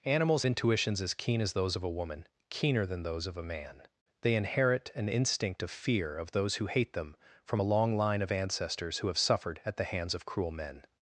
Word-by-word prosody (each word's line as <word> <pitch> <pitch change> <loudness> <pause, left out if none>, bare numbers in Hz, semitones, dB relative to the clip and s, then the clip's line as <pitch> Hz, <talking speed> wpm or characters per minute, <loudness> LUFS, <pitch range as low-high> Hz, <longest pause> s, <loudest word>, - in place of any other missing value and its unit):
Animals 155 0 +4
intuitions 110 -5 +2
as 95 +1 0
keen 115 +1 0
as 95 -4 0
those 95 -1 0
of - - -5
a 90 - -2
woman, 85 -2 -6 0.2
keener 120 -10 +2
than 90 -2 -6
those 85 +1 -4
of 90 -1 -8
a 85 - -6
man. 80 -3 -9 0.4
They 115 -1 +4
inherit 125 +5 +2
an 105 -3 -2
instinct 115 -5 +1
of - - -4
fear - - -1
of 85 0 -7
those 100 +1 +1
who 105 - -2
hate 120 +2 0
them 75 0 -6 0.3
from - - -1
a 100 0 +2
long 110 +1 +4
line 105 -1 +2
of 95 - -3
ancestors 95 -3 -1
who - - -1
have - - -1
suffered - - +3
at - - -5
the - - -2
hands 85 -1 -1
of - - -8
cruel 85 - -3
men. 80 -1 -9
100 Hz, 225 wpm, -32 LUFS, 85-115 Hz, 0.4 s, Animals